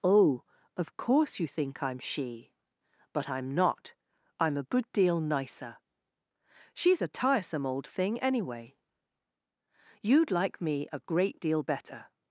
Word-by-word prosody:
"Oh, 180 -9 +6 0.3
of 175 -2 -4
course 285 +2 +3
you 165 - 0
think 140 -2 -5
I'm 130 -2 -3
she; 125 -3 -6 0.6
but - - -2
I'm 130 +1 -4
not. 180 +1 +1 0.5
I'm 160 -4 +2
a 140 - -2
good 250 - -1
deal 180 -4 +4
nicer. 145 -4 -4 1.0
She's 360 -1 +4
a - - +1
tiresome 190 - 0
old 135 +1 -3
thing, 200 +6 -1
anyway. 140 - -2 1.3
You'd 290 +8 +5
like 185 +2 0
me 150 -3 -1
a 145 - -6
great 180 +7 0
deal 155 -2 0
better." - - -6
165 Hz, 135 wpm, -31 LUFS, 135-205 Hz, 1.3 s, Oh